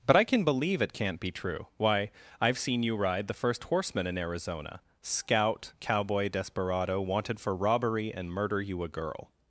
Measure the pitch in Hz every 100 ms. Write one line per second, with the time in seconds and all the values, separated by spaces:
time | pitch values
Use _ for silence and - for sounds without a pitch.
0 | - 156 233 247 151 131 160 185 104 -
1 | 101 82 92 - 95 82 - _ 107 104
2 | 104 - - - 117 127 - 120 117 110
3 | 95 95 107 107 120 117 - 175 - -
4 | 90 90 85 85 92 82 73 - _ _
5 | - - - 113 107 - - - - 104
6 | 101 101 101 95 90 - 92 92 92 95
7 | 95 98 104 110 - 95 101 117 117 110
8 | 110 95 87 90 104 101 101 90 85 80
9 | 78 - - _ _